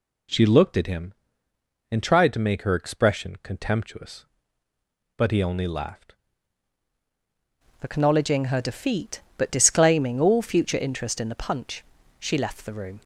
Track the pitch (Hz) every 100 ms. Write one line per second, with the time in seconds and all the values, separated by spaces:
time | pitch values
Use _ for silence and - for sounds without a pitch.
0 | _ _ _ - 107 120 - 95 85 85
1 | 87 _ _ _ _ _ _ _ _ 113
2 | - 170 165 113 107 101 - 90 - -
3 | 107 - 95 - - 92 - 110 - -
4 | - - _ _ _ _ _ _ _ _
5 | _ - 113 104 90 90 90 78 73 -
6 | _ _ _ _ _ _ _ _ _ _
7 | _ _ _ _ _ _ _ _ - 151
8 | 147 156 147 139 135 131 123 - 277 208
9 | 214 - _ - 131 131 - - 160 160
10 | 127 123 170 233 - 175 160 - 135 131
11 | 120 - 113 117 - 147 - - _ _
12 | _ _ - 151 113 - - 107 95 104